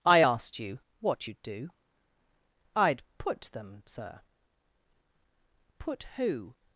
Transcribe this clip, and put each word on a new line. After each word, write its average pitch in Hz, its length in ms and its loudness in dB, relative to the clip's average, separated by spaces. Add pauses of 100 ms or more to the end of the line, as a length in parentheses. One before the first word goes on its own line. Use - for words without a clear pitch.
I 175 160 8
asked 123 420 2
you 107 180 -8 (220)
what 196 260 -2
you'd 107 160 -12
do.' 113 300 -10 (1040)
'I'd 175 280 4 (140)
put - 360 -4
them, 101 340 -12
sir' - 340 -10 (1600)
'Put - 240 -6 (140)
who?' 135 380 -2 (200)